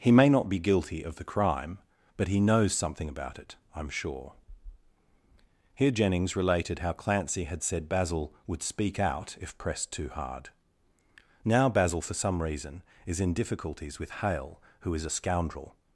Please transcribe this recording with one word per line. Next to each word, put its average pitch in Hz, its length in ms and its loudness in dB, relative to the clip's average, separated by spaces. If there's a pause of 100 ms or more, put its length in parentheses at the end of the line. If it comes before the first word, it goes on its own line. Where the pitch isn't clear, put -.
"He 120 100 6
may 131 180 10
not 131 200 4
be 95 80 0
guilty 87 460 2
of 80 140 -10
the - 160 -12
crime, 85 440 0 (400)
but 101 100 0
he 98 120 0
knows 104 340 4
something 80 340 -4
about 69 300 -10
it, - 180 -18 (200)
I 80 60 -6
am 76 80 -6
sure." 67 440 -8 (1400)
Here 135 160 2
Jennings 95 440 2
related 90 440 2
how 85 140 -2
Clancy 98 500 -2
had 80 180 -6
said 80 260 -4
Basil 85 460 -2 (140)
would 82 160 -6
speak 101 360 -2
out 82 400 -2
if - 200 -12
pressed - 320 -4
too - 180 -6
hard. 65 400 -10 (960)
"Now 123 240 6
Basil, 90 320 4
for - 140 -8
some 92 260 0
reason, 78 400 -4 (240)
is 85 140 -4
in 92 160 2
difficulties 78 640 -4
with - 240 -8
Hale, 76 360 -2 (200)
who 85 160 -2
is 78 100 -2
a 78 100 -4
scoundrel. 82 600 -2 (200)